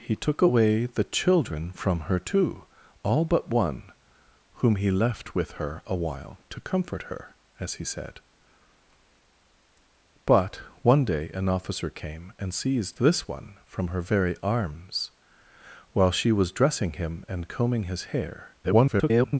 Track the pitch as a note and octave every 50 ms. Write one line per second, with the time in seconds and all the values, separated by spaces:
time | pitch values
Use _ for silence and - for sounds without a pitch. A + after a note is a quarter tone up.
0 | - - A2 - - D3+ D3 - C3+ B2 B2 A#2+ A2+ G#2+ G#2+ A2 A#2+ B2 - -
1 | G#2 - - - - F3+ F#3 F3 B2 - E2 D2+ E2 F2+ - - - G2+ F2 E2+
2 | D2+ - G2 F2+ - - - G2 - F#2+ F2+ F#2 - _ _ - - - _ _
3 | - G2+ A2+ D3 E3+ D#3+ F3 - - - A#2 A#2+ G2 D#2+ C2+ A#1 - - - _
4 | _ _ _ _ _ _ _ _ _ _ _ - - A#2 G#2+ G2 G2+ G2+ F#2+ F#2
5 | A2 A#2+ A2+ - - - - F2+ E2 - - - D#2+ C#2+ D#2 D#2+ _ - G2 F2+
6 | E2 D#2+ C#2 C#2 - - - - _ _ - - - - - F#3 F3+ - - F2
7 | - - - - - - _ _ _ _ _ - F#2 E2+ - - E2+ - - E2+
8 | D2 - - - _ _ _ _ _ _ _ _ _ _ _ _ _ _ _ _
9 | _ _ _ _ _ _ _ _ _ _ _ _ _ _ _ _ _ _ _ _
10 | _ _ _ _ _ - B2+ G2+ F2+ G2 - - - - - - - A#2 C3 D3
11 | C3+ A2 E2+ D2 D#2 E2 - F#2+ F#2+ F#2+ F#2 F2+ - - F2+ - - D2+ - -
12 | - D#2 D#2 D#2+ E2+ F#2+ - - G2+ F#2 - - - C3 C3+ B2 G2 - - -
13 | A2 D3 F3 - - - C#2 C2+ D2+ - - - _ _ - - F#2 E2+ F2+ F2+
14 | F2 - A2+ G2+ F#2 F2 F2+ - - G2 A2+ A#2+ G#2 D#2 D2 D#2+ F2+ F#2+ - -
15 | - - _ _ _ _ _ _ _ _ _ - - - - - - _ _ G#2+
16 | F#2+ F#2 F2+ - - A#2+ A2 G2+ F#2+ F2 - - C3 D#3 - - G#2+ E2+ D#2 -
17 | F2 D#2+ E2 D#2+ - - F#2+ F2+ E2 - - - A#2+ A#2+ B2 A#2 G2 F2 F#2+ F2
18 | - - - C3+ F2+ C#2+ - - - - _ _ - F#2 G2 A2 C3 C3+ - G2+
19 | - - - A#3 B3 - -